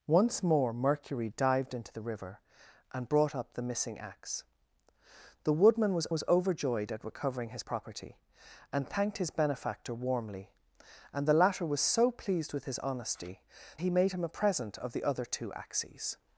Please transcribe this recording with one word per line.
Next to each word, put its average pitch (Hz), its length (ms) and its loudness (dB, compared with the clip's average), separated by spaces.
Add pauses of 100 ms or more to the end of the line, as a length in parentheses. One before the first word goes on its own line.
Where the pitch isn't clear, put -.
Once 196 340 4
more 147 320 2
Mercury 123 640 0
dived 131 380 2
into 117 180 -10
the 113 80 -6
river, 107 400 -8 (500)
and 123 160 -6
brought 151 280 4
up 123 180 -6
the - 80 -4
missing 120 380 -4
axe. - 440 -12 (1000)
The 156 100 2
Woodman 208 400 4
was 165 160 -2
was 156 180 -2
overjoyed 147 640 2
at 107 140 -8
recovering 120 460 -4
his 120 100 -10
property, - 600 -8 (540)
and 139 160 -2
thanked 202 280 -2
his 170 140 -2
benefactor 135 600 -2
warmly; 113 600 -4 (600)
and 143 140 -2
the 151 80 6
latter 180 320 4
was 143 140 -2
so 240 320 4
pleased 175 400 -2
with 139 120 -4
his 131 140 -6
honesty 113 640 -6 (380)
he 180 100 0
made 185 220 4
him 180 100 -4
a 160 60 -2
present 156 500 -2
of 123 140 -6
the - 100 -2
other 131 220 0
two - 300 -6
axes. - 640 -8 (200)